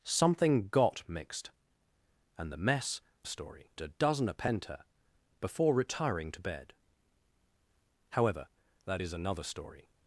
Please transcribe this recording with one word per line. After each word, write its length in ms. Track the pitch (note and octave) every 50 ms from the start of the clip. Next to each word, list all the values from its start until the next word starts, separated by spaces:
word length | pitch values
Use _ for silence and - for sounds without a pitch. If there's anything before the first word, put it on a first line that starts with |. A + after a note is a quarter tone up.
| _
Something 640 | - - - E3 E3+ E3+ - E3+ D#3 C#3+ A#2 G2 F#2+
got 380 | - C#3 B2 G2 - - -
mixed, 440 | - E2 E2 D#2 _ - - - - _ _ _ _ _ _ _ _ _ _ _ _ _ _ _ _ _
and 160 | - E2 D#2
the 60 | -
mess 440 | - F2+ A#2 C#3+ C3+ - - - - _ _ _ _ -
story 460 | - - - D2+ - - - - _ _ -
a 80 | D#2+ D2
dozen 400 | - _ D3+ D3 D3+ C#3 B2+ G2+
Apenta 560 | - - - B2 A#2 G2 - - C#2+ - - _ _ _ _ _ _ _ _ _ _ _
before 340 | - - - - E3 D#3 C3+
retiring 560 | B2+ C3 - - - D#3+ C#3+ G2 E2 D#2 D#2+
to 80 | - -
bed. 320 | F2+ G2 E2 C#2+ C2+ - - _ _ _ _ _ _ _ _ _ _ _ _ _ _ _ _ _ _ _ _ _ _ _ _ _ _ _
However, 360 | - B2+ A#2 A2 F2 D2 C2+ _ _ _ _ _ _ _ _
that 160 | - F#2+ F#2
is 140 | F#2+ E2+ E2+
another 280 | E2+ F2 F#2+ F#2+ E2
story. 460 | D#2+ - - - D2 - - - - _ _ _ _